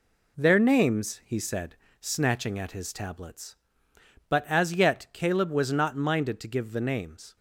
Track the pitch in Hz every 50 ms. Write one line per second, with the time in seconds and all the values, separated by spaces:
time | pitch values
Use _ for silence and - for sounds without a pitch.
0 | _ _ _ _ _ _ _ 143 139 165 185 202 226 247 277 262 196 127 110 107
1 | 107 - - - _ _ 120 107 - - - 95 87 80 - _ _ _ _ _
2 | - - - - 151 127 117 117 - 117 101 98 95 90 - 98 87 - - -
3 | 104 92 87 87 90 82 - - - - - _ _ _ _ _ _ _ _ _
4 | _ _ _ _ _ _ 147 147 147 - 156 165 180 170 170 180 190 160 127 -
5 | - _ - - 175 175 180 190 190 170 151 143 139 127 139 147 151 156 127 139
6 | 143 151 160 160 147 127 107 - - 113 113 127 117 110 110 117 117 131 135 117
7 | 90 80 80 - - - _ _